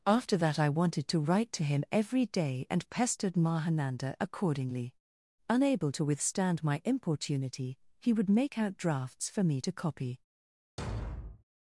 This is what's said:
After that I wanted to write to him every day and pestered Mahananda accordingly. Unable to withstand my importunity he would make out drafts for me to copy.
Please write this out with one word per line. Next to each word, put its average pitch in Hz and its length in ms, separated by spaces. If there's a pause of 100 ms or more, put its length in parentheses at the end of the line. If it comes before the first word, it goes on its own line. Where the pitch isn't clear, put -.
After 214 320
that 160 200
I 151 120
wanted 165 400
to 175 100
write 175 320
to - 120
him 143 280
every 226 340
day 139 460
and 180 180
pestered 220 460
Mahananda 156 840
accordingly. 131 760 (520)
Unable 247 440
to 151 140
withstand 165 580
my 147 200
importunity 139 920 (220)
he 240 140
would 208 160
make 240 280
out 208 200
drafts 135 520
for 208 140
me 147 180
to 185 140
copy. 131 480 (1500)